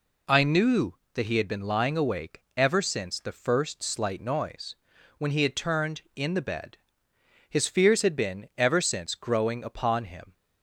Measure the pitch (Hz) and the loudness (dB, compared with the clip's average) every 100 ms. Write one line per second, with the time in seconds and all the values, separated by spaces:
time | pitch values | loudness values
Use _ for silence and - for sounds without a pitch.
0 | _ _ - 139 143 165 240 240 104 - | _ _ 2 2 6 4 4 2 0 -6
1 | _ - 110 113 101 101 98 107 127 160 | _ -6 0 0 0 -4 -2 0 0 0
2 | 135 90 80 - _ - 135 180 185 117 | 0 -2 -6 -16 _ 0 2 2 -2 -6
3 | 90 - 104 - - 123 151 - - - | -6 -8 -10 -6 0 0 0 -6 -8 -2
4 | 104 98 107 147 110 - - - _ _ | -4 -4 -4 -4 -4 -10 -16 -16 _ _
5 | - _ 147 147 139 - 170 160 156 156 | -20 _ -2 2 2 0 -2 -2 -2 -6
6 | _ - 147 185 110 82 - - _ _ | _ -6 -2 -2 -2 -6 -8 -20 _ _
7 | _ _ _ _ _ 151 - - 190 220 | _ _ _ _ _ -2 0 4 4 6
8 | 202 139 101 95 107 - 123 170 - 98 | 2 0 -2 -4 -12 0 2 4 0 -4
9 | 85 - - 113 110 120 117 - 117 117 | -6 -10 -2 0 0 -2 -10 -2 0 0
10 | 104 87 - _ _ _ | -2 -12 -16 _ _ _